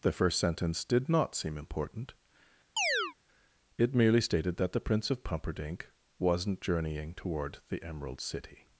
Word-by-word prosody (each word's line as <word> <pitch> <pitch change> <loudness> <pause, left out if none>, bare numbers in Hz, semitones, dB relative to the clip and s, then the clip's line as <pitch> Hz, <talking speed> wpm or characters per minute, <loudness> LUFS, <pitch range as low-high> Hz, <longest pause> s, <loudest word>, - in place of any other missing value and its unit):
The - - +4
first 90 -2 +3
sentence 85 -1 +1
did 125 +4 +2
not 165 -2 +3
seem 75 -1 -2
important. 75 - -7 1.6
It 120 +3 +3
merely 115 -1 +7
stated 90 -6 +1
that 90 0 0
the - - +1
Prince 110 +3 0
of 130 -2 -1
Pumperdink 80 0 -6 0.3
wasn't 90 +2 +1
journeying 80 -2 -2
toward 75 -7 -5
the - - -5
Emerald 75 -6 -8
City. - - -7
85 Hz, 145 wpm, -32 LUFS, 80-110 Hz, 1.6 s, merely